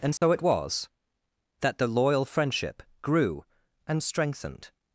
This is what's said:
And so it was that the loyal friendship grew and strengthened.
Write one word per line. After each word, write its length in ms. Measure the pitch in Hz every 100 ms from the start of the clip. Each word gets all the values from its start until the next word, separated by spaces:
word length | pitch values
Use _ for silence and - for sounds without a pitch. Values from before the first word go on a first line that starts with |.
And 140 | 139
so 200 | 143 170
it 100 | 170
was 460 | 160 95 71 - - _ _ _ _ _ _ _
that 180 | 139 -
the 100 | 123
loyal 360 | 117 135 139
friendship 580 | 135 - 143 - 76 - - _
grew 440 | 143 165 110 71 - _ _ _ -
and 160 | 156
strengthened. 680 | - - 147 139 73 - - _ _